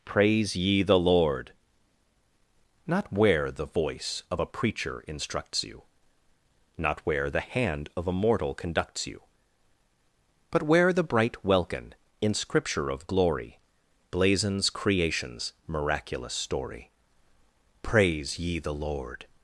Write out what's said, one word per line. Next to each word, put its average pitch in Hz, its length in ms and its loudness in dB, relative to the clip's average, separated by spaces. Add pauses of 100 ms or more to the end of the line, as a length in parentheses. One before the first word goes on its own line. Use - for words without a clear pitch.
Praise 107 500 2
ye 98 280 2
the 92 160 6
Lord! 85 540 2 (1300)
Not - 260 -2
where 92 400 4
the 71 140 -6
voice 69 640 -4
of 90 120 -2
a 85 60 0
preacher - 640 -4
instructs - 560 -6
you, 55 200 -16 (960)
Not 76 280 -2
where 71 240 0
the 80 100 -2
hand 82 560 -4
of 87 120 -4
a 90 40 0
mortal 92 420 0
conducts - 520 -4
you, - 160 -14 (1300)
But 160 140 0
where 175 280 4
the 180 120 0
bright 117 400 0
welkin 87 500 0 (280)
in 107 120 2
scripture - 560 -2
of 69 180 -8
glory 80 520 0 (520)
Blazons 98 600 2
creation's 80 840 -2 (140)
miraculous 73 680 -4
story. 58 560 -8 (960)
Praise 85 560 4
ye 85 180 -2
the 76 160 -4
Lord! 73 520 -6 (180)